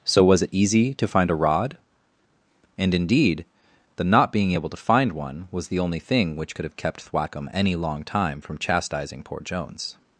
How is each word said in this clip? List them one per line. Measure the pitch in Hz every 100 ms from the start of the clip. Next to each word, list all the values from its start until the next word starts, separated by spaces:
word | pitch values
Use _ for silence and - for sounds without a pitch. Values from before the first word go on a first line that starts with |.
So | - -
was | 92 92
it | 82
easy | 95 101 113 123
to | 139 104
find | 95 90
a |
rod; | 80 78 80 117 - _ _ _ _ _ _ _ _ _
and, | - 95
indeed, | 90 87 131 120 78 - _ _ _ _ -
the |
not | 87 113 139
being | 110 95
able | 90 78
to | 73
find | - 120 131
one | 76 71 73 92
was | 90 85
the | 90
only | 90 85
thing | - 127 87 76
which | 78
could | -
have | 80
kept | - 82 - -
Thwackum | 80 76 76 71
any | 95 98
long | 85 82 76
time | 78 104 90 71
from | - 76
chastising | - 87 - 73 71 67
poor | - -
Jones. | - 90 73 - - - _